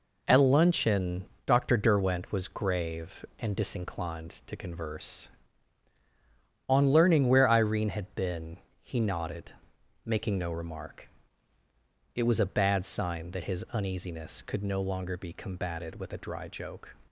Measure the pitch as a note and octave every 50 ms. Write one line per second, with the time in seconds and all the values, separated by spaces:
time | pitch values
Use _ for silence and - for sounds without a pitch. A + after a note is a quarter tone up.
0 | _ _ _ _ _ - B2 C#3 C#3 C3 C3+ D3+ E3+ F3+ E3+ - - A#2 G#2 G2
1 | F#2 F2+ F2 F2+ F2+ - - _ _ - B2+ B2 - - B2+ G#2+ - A2+ G#2 G2+
2 | F#2+ F#2 F2+ F2 F2+ - - G2 F2+ - - - G#2+ F#2+ F2+ F2+ E2+ E2 E2 E2
3 | D#2+ E2 - - - - _ - - G#2+ G2+ A2 G2+ - - F2+ F2+ - - -
4 | F2+ E2+ E2 E2 E2 E2 - - _ - - - - F2 E2+ E2+ E2 D#2 D2+ D#2
5 | - - - - - - - _ _ _ _ _ _ _ _ _ _ _ _ _
6 | _ _ _ _ _ _ _ _ _ _ _ _ _ - C3 C#3 C#3+ C3+ C3+ D#3
7 | E3+ F#3 E3+ D3 C3+ B2 B2+ C3 C3+ A2+ A#2 A#2 A2 G#2+ A2 A2 A2 G#2 E2+ G#2
8 | F#2 - _ - F#2+ F2+ F2 E2 E2 D#2+ E2 - _ _ _ _ _ - - A#2+
9 | A2+ G2+ F2+ E2+ E2 D#2+ D#2+ E2+ - - - - _ _ _ _ _ _ _ _
10 | _ A2+ A2+ G#2 - A2+ G2+ F#2 F2+ E2+ E2 E2 E2+ E2 D#2+ D#2 D2+ - - -
11 | - - _ _ _ _ _ _ _ _ _ _ _ _ _ _ _ _ _ _
12 | _ _ _ A#2+ A#2 A#2+ A#2 G#2 G2+ F#2+ - G#2+ G2 G2 G2+ F#2+ F#2+ - - -
13 | G2 F2 E2+ E2 E2 F2 F#2 F#2 - - F#2+ F2+ F#2 - - A2 G2 F#2+ F#2+ F#2
14 | - F2+ E2 D#2+ D#2+ - - - - - - G2+ G2+ G2+ G2 G2 F#2+ F#2+ F#2+ F#2
15 | F#2+ F2+ F#2 F#2 - E2+ E2+ - - G2 F#2 F2 F#2 F2 E2+ E2 E2+ E2 D#2+ -
16 | F#2+ - - E2+ - F2 E2+ E2+ E2+ E2+ - - F2 E2+ F2+ - - - - -
17 | - _